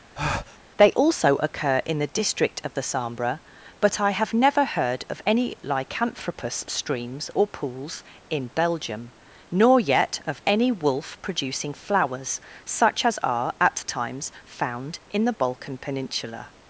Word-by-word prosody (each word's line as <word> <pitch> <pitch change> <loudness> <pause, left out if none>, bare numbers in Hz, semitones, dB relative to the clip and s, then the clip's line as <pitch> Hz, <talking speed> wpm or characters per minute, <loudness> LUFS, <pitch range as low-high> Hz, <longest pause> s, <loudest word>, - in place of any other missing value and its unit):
They 205 -1 +10
also 270 - +4
occur 140 -3 0
in 160 -1 -1
the 145 - 0
district 215 +6 0
of - - -6
the - - -3
Sambre; 120 +3 -3 0.4
but 205 0 +3
I 200 -1 +4
have 220 +3 -1
never 280 +4 +5
heard 125 - -1
of - - -8
any 235 +4 +2
lycanthropous 140 - -3
streams 130 +1 -4
or 205 - +5
pools 140 -5 -8 0.2
in 145 -6 -3
Belgium, 150 -8 -2 0.4
nor 240 +8 +7
yet - - +2
of 145 -5 -5
any 225 +5 +4
wolf 150 - -2
producing 145 -5 -3
flowers, 135 -8 -1 0.2
such - - +2
as - - +3
are, - - 0
at - - +4
times, - - -4
found 130 +7 -6
in 210 +2 +1
the 245 - +2
Balkan 130 - -3
Peninsula. 130 -4 -6
150 Hz, 140 wpm, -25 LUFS, 130-205 Hz, 0.4 s, They